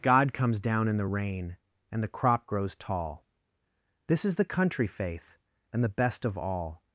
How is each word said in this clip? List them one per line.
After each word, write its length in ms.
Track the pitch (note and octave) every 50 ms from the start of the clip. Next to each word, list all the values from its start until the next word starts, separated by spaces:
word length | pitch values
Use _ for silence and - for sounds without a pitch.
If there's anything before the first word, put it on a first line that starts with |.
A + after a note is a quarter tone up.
God 320 | - C3 B2+ C3 C#3+ C#3 -
comes 260 | - C3 A#2+ A2+ G#2
down 280 | G2 A#2 A2 A2 A2
in 100 | A2 G#2+
the 80 | G#2 G2+
rain, 520 | F#2+ G2 G2+ G2+ G2+ F#2+ F#2 F2+ E2+ F2+ _ _ _ _ _ _ _
And 100 | - A2
the 60 | A2 G#2
crop 400 | - - - B2+ A#2+ A#2 _
grows 300 | - G#2+ G2+ G2 F#2+ -
tall 480 | _ - - G2 F2 E2 D#2 C#2+ - _ _ _ _ _ _ _ _ _ _ _ _ _ _ _ _ _
This 180 | - E3 D#3+ -
is 120 | G3+ F3
the 80 | - G3+
country 420 | - - F3+ F#3 F3+ - - A#2+
faith, 500 | G2+ - - G2+ F2 E2+ E2+ - - - _ _ _ _ _ _ _
And 120 | - A2+
the 40 | A#2+
best 380 | G#2+ G2+ - B2 B2 - - -
of 120 | A#2 F#2+
all. 460 | F#2+ D#2+ F#2+ F#2+ F2+ E2 D#2+ D#2+ - _ _